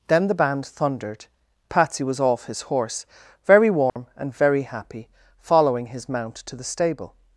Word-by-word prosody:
Then 165 Hz, +4 st, +4 dB
the 210 Hz, -, 0 dB
band 140 Hz, -5 st, 0 dB
thundered, 125 Hz, -8 st, -5 dB, 0.4 s
Patsy 140 Hz, -, +1 dB
was 135 Hz, +1 st, -4 dB
off 125 Hz, -3 st, +1 dB
his -, -, -8 dB
horse, -, -, -4 dB, 0.4 s
very 210 Hz, +3 st, +8 dB
warm 130 Hz, -, -1 dB
and 140 Hz, -3 st, -9 dB
very 140 Hz, -1 st, +3 dB
happy, 115 Hz, -1 st, -13 dB, 0.3 s
following 140 Hz, -8 st, +3 dB
his 125 Hz, +1 st, -13 dB
mount 115 Hz, -3 st, -6 dB
to 135 Hz, -, -13 dB
the 130 Hz, -, -14 dB
stable. 165 Hz, +1 st, -4 dB
135 Hz, 165 wpm, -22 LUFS, 120-155 Hz, 0.4 s, very